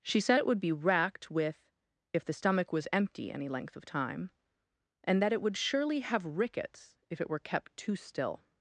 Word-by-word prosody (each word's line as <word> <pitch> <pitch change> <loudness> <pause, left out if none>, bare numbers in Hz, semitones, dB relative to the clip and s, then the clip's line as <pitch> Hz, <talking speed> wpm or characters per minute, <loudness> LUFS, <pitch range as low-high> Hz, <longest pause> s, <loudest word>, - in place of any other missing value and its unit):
She 220 - +3
said 250 +6 +7
it 290 - +4
would 235 -5 +3
be 170 -2 +1
racked 170 +3 +2
with 155 -1 -2 0.4
if 170 - 0
the 160 - -2
stomach 185 +2 +2
was 160 -2 -1
empty 195 +1 0
any 140 0 -5
length 130 -1 -6
of - - -14
time, 90 +2 -4 0.7
and 190 +2 +4
that 210 +2 +4
it 220 - +2
would 210 -1 0
surely 285 +4 +2
have 230 -7 0
rickets 200 +10 -4
if - - -8
it - - -3
were - - -1
kept - - -4
too 210 -3 -3
still. - - -5
190 Hz, 200 wpm, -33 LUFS, 160-215 Hz, 0.7 s, said